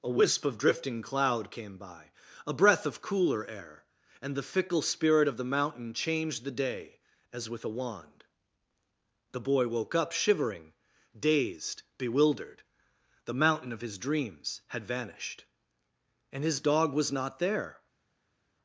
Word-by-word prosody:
A - - -4
wisp 125 +4 +4
of 135 -6 0
drifting 115 +2 +1
cloud 130 -2 0
came 105 -5 -11
by, 90 -5 -16 0.4
a - - -1
breath 195 -4 +6
of 150 - -6
cooler 180 - +1
air, 85 -9 -13 0.4
and 140 0 -6
the 140 - -1
fickle 180 +3 0
spirit 155 0 +4
of 145 - -1
the 125 - -4
mountain 135 -3 -1
changed 160 -2 -1
the 140 - -5
day 130 0 -4 0.3
as 120 -2 -7
with 120 - -8
a - - -3
wand. 110 -9 -8 1.1
The 125 - -6
Boy 135 -1 +2
woke 115 -1 -3
up 165 0 +1
shivering, 110 - +1 0.4
dazed, 145 - 0 0.2
bewildered: 140 +4 +1 0.6
the 120 - -5
mountain 155 -3 +3
of 115 -1 -8
his 110 -5 -7
dreams 130 - -3
had - - -6
vanished; 125 -3 -6 0.9
and 135 +1 -6
his 155 -3 +1
dog 150 +1 +3
was 150 -1 +1
not 135 -1 -3
there! 195 +5 -2
135 Hz, 150 wpm, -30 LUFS, 115-150 Hz, 1.1 s, breath